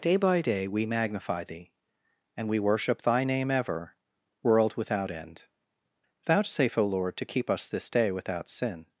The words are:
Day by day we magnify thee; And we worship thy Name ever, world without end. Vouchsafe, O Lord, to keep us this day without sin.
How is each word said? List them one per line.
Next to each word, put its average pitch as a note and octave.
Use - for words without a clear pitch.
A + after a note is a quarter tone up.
Day F3
by F#3
day G2
we G#2+
magnify G#2+
thee; E2+
And A2
we A2
worship G#2+
thy A#2+
Name C3
ever, F2
world A2
without G2+
end. D#2+
Vouchsafe, D#3+
O G#2+
Lord, F#2
to -
keep -
us F#2+
this -
day A2+
without F#2
sin. F2+